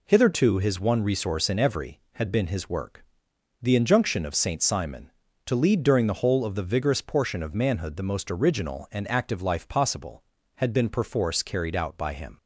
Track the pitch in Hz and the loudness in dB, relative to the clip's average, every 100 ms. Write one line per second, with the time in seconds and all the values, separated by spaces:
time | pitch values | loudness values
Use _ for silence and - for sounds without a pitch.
0 | _ 214 240 - 123 95 104 92 104 120 | _ 6 6 6 2 4 0 0 0 2
1 | 101 98 92 80 - 95 135 82 65 - | 0 -2 -2 -2 0 0 0 -2 -8 -14
2 | _ - 107 110 87 95 - 85 55 - | _ -6 -2 0 -2 -4 -4 -6 -6 -16
3 | - _ _ _ _ _ 120 123 117 208 | -20 _ _ _ _ _ 2 4 6 4
4 | 214 98 76 - - 82 - 98 80 65 | 4 -2 -2 -2 -2 0 0 0 -4 -8
5 | - _ _ _ - 123 165 208 139 131 | -16 _ _ _ -4 2 2 4 4 4
6 | 110 98 127 131 110 98 90 123 139 131 | 4 2 2 2 0 -4 -2 0 0 -2
7 | - 147 127 90 78 92 131 107 80 76 | -2 -2 -2 -4 -4 -2 0 0 -4 -6
8 | 98 101 - 90 156 120 78 67 - 104 | -4 -4 -4 0 0 0 -6 -8 -8 -8
9 | 101 123 - 95 92 85 - 139 139 - | -4 -4 -4 -4 -2 -2 -2 -2 0 -4
10 | 65 57 _ _ _ _ 123 117 113 123 | -12 -16 _ _ _ _ -2 0 0 0
11 | 113 120 87 - - 95 82 85 78 - | -2 0 0 -2 -4 -4 -2 -2 -4 -4
12 | 78 71 67 - | -6 -6 -12 -14